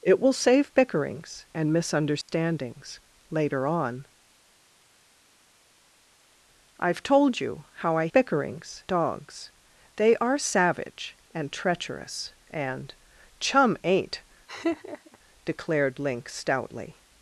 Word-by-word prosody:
"It 190 - +6
will 265 +3 +5
save 260 +3 +4
bickerings 260 -1 0
and 155 -2 0
misunderstandings, 150 -3 -2 0.3
later 145 -4 -1
on. 140 -5 -2 2.7
I've 175 -1 0
told 275 -2 +5
you 155 - -6
how 165 -2 0
I 160 0 +1
bickerings 260 +5 0
dogs. - - -3 0.4
They 225 +2 +6
are 250 +4 +2
savage 180 - 0 0.2
and 150 -4 -6
treacherous 175 -3 -4 0.2
and" - - -6 0.5
"Chum 275 -2 +5
ain't!" 185 +3 +1 1.2
declared 150 -5 -1
Link 135 -4 -4
stoutly. - - -4
165 Hz, 90 wpm, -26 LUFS, 150-230 Hz, 2.7 s, It